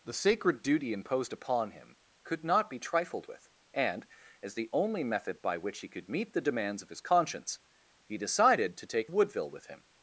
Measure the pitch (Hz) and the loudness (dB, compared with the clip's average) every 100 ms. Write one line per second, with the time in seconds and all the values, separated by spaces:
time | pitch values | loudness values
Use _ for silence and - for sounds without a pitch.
0 | - 113 190 226 185 127 135 151 131 101 | -8 0 2 4 2 2 2 2 2 -4
1 | 95 131 127 110 - 123 107 76 - - | 0 -2 -2 -6 0 0 0 -6 -20 -20
2 | _ _ - 160 160 196 - 123 - 170 | _ _ -6 -4 2 2 2 -8 -2 -2
3 | 180 104 - - - _ _ 139 120 92 | 0 -8 -8 -16 -18 _ _ 0 0 0
4 | - - - - 101 113 113 143 208 214 | -10 -20 -20 -12 -8 -6 -2 0 0 -2
5 | 127 104 - 90 98 85 98 - 95 92 | -2 -2 -2 -4 -4 -2 -4 -8 -10 -12
6 | 85 147 220 170 143 120 101 101 95 - | -6 -6 -2 0 0 0 -2 -4 -10 -14
7 | - 175 156 90 - - _ _ _ _ | 2 4 4 -6 -10 -12 _ _ _ _
8 | _ 104 101 - 247 208 95 - - 113 | _ -6 -2 4 6 6 2 -2 -2 -2
9 | 113 185 202 98 73 - - 80 _ _ | 0 2 2 0 -6 -8 -16 -20 _ _